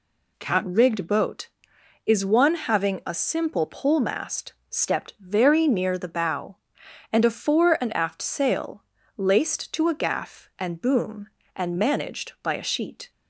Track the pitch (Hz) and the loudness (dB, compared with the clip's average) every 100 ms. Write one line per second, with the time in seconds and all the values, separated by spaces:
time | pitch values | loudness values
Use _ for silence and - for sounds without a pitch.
0 | _ _ _ _ - 175 180 185 254 214 | _ _ _ _ -2 -2 2 4 4 2
1 | 170 208 185 - - _ _ _ _ _ | 0 0 0 -4 -18 _ _ _ _ _
2 | - 208 196 226 285 330 - 214 196 190 | 0 0 2 4 4 2 -2 0 0 -2
3 | - 170 - 320 330 185 156 - 277 320 | -6 -6 -4 -2 -2 -2 -2 -2 0 2
4 | 185 - - - - _ _ - - 160 | 0 -4 -8 -10 -12 _ _ -8 -2 -2
5 | - _ 185 208 262 320 320 196 185 180 | -4 _ -2 4 4 4 4 2 0 -2
6 | 175 170 165 139 - - _ _ - - | -4 -4 -2 -4 -8 -18 _ _ -20 -20
7 | - 226 220 220 - 311 349 330 233 170 | -2 2 2 2 2 4 4 4 0 0
8 | 165 - - - 277 185 - 208 _ _ | -4 -4 -8 -2 0 0 -4 -12 _ _
9 | _ - 190 202 311 - - - 320 302 | _ -4 2 4 2 -6 -6 -2 0 0
10 | 165 - - - _ _ 180 170 247 269 | -2 -4 -8 -18 _ _ -6 -2 0 0
11 | 165 208 208 _ _ - 175 175 233 294 | -2 -10 -16 _ _ -6 -4 0 0 0
12 | - - - _ 165 151 - - 226 - | -4 -10 -14 _ -6 -4 -4 -6 -6 -10
13 | - _ | -20 _